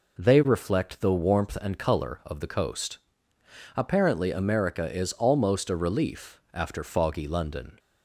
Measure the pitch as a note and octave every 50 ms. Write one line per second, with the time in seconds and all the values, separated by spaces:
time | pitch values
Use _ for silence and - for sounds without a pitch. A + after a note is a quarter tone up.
0 | _ _ _ - F2+ A#2+ C3 D3 C#3+ C3+ A#2 - - - G2+ F#2 F#2 - - _
1 | - G2 F#2+ F2+ E2 F#2 G2+ G2+ G2+ - - - - G2 F#2 - - - A#2 E2
2 | C#2+ B1 - - _ - D2+ D2 D2+ - - G#2+ E2 B1 - - - - - -
3 | _ _ _ _ _ _ _ _ _ _ - - - - - - B2 - F3+ G3
4 | G3 E3+ A#2+ D#2+ F2+ F#2 - F2+ F#2+ G2+ G#2+ A2 G2 F2 - - E2 - - F#2
5 | F#2 F2+ - - A2+ B2 D3 D3 G#2+ G2 G2+ F#2+ - - F#2 E2 E2+ F2 G2 C#3+
6 | D#3+ - - - - - - _ _ _ - F2+ E2 - - E2+ D#2 - - F2+
7 | E2 D#2+ D#2 E2 D2+ C#2+ E2 F2 D#2+ D#2 C#2+ C#2 - - - _ _ _ _ _